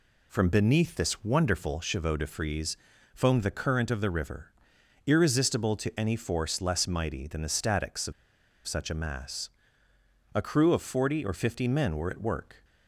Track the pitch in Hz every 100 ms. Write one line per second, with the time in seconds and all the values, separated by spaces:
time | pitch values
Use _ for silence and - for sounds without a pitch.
0 | _ _ _ - 92 104 107 151 165 -
1 | 82 - 104 143 147 85 80 73 - 101
2 | 80 76 73 - 78 76 78 - _ _
3 | _ - 131 127 101 - - 127 117 113
4 | 104 85 - - - _ _ _ _ _
5 | - 156 170 123 131 123 110 107 - -
6 | 110 113 - 85 80 - 90 87 - 85
7 | 80 - 76 78 78 - 113 101 - -
8 | - - _ _ _ _ - 80 - 82
9 | 80 65 65 - - _ _ _ _ _
10 | _ _ _ 104 - 147 165 135 - 131
11 | 135 156 98 87 117 - 123 143 120 78
12 | 87 - 107 87 - - _ _